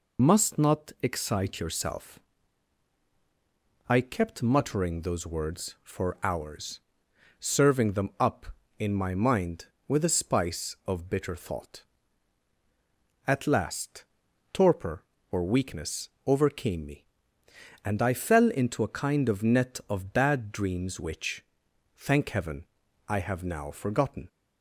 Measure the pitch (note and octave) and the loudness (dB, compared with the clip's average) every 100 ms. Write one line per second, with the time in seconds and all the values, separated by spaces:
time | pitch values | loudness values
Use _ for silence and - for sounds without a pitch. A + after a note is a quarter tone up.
0 | _ - C3 G#3 - - D3 D3+ - - | _ 4 6 6 4 2 2 2 -2 -6
1 | B2+ - - G2+ G2 - E2 - D#2+ - | -4 -4 -2 -2 -2 -6 -6 -4 -6 -8
2 | - - _ _ _ _ _ _ _ _ | -14 -20 _ _ _ _ _ _ _ _
3 | _ _ _ _ _ _ _ _ - B2+ | _ _ _ _ _ _ _ _ 2 2
4 | B2 - G#3+ - A#2 C#3+ - G#2 F2+ E2+ | 2 -2 -2 0 2 2 2 -2 -2 -2
5 | E2+ F2 E2 D#2+ D#2 E2+ - - - - | -4 -4 -4 -4 -4 -6 -12 -16 -20 -4
6 | F#2 - G2 E2+ D2+ - - - _ _ | -4 -2 -2 -2 -6 -12 -14 -14 _ _
7 | _ _ _ _ - - C#3+ C3 A2 F#2+ | _ _ _ _ -2 4 4 4 2 0
8 | G2 - B2+ - - - _ _ G#2+ G2+ | -4 0 0 0 -18 -18 _ _ -2 -2
9 | F#2 F#2 A#2+ A2+ F2 E2 - _ - C#3+ | -2 0 2 2 -2 -8 -16 _ -2 0
10 | E3 - - A2+ F2 - - - - F#2 | 2 0 0 0 0 -4 -10 -8 -6 -6
11 | F2 F#2+ - E2+ - B1+ - - _ _ | -4 -6 -4 -10 -8 -10 -10 -20 _ _
12 | _ _ _ _ _ _ _ _ _ _ | _ _ _ _ _ _ _ _ _ _
13 | _ _ - C3+ - B2+ D#2 - - - | _ _ -2 0 2 2 2 -8 -12 -16
14 | _ _ _ _ _ - F#3 E3 F2 D#2 | _ _ _ _ _ 4 6 6 -4 -10
15 | _ _ _ F#2 F2 B2+ C3 D#2+ D2 - | _ _ _ -2 2 2 0 -8 -8 -10
16 | - _ - C#3 D3 - A#2 E2+ D2 C#2+ | -12 _ 0 2 2 0 -4 -4 -8 -14
17 | _ _ _ _ _ - - - G#2 G#2 | _ _ _ _ _ -20 -20 -10 -4 0
18 | A#2+ B2 - A3+ A#3 - B2 - G#2+ - | 0 0 4 6 6 2 -2 0 -4 -2
19 | C#3+ D3 B2 G2 A2+ B2 B2+ - - G2+ | 0 2 2 2 4 4 2 -6 -6 -6
20 | F#2+ B2 C#3 C#3+ G#2 G#2 G2 F2+ F#2 - | -2 2 2 2 -4 -4 -2 -2 -4 -6
21 | E2+ - - - _ _ _ _ _ _ | -8 -6 -8 -8 _ _ _ _ _ _
22 | - C#3+ - G#2+ E2 C#2+ - _ _ _ | 0 0 2 -4 -4 -10 -12 _ _ _
23 | - G#2 F2 F2+ F2+ D#2+ D2 - G#2 A2 | -4 -4 -2 -4 -4 -6 -8 -6 -4 0
24 | C3+ - - _ _ _ | -2 -4 -16 _ _ _